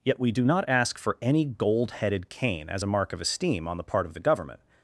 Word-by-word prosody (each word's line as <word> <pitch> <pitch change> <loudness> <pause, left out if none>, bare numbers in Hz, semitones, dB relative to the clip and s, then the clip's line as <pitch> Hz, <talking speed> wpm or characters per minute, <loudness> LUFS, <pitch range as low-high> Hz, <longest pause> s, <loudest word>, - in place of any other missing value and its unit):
Yet 135 0 +1
we 125 -2 +2
do 125 +3 +1
not 170 +10 +3
ask 125 -2 +3
for - - -2
any 145 +6 +3
gold 115 -3 0
headed 100 -4 -3
cane 85 - -3
as 100 +1 -4
a 100 - -2
mark 100 -2 0
of 90 - -8
esteem 90 - -1
on 85 0 -5
the 85 - -7
part - - -1
of - - -13
the - - -12
government. - - 0
110 Hz, 260 wpm, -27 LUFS, 95-130 Hz, -, not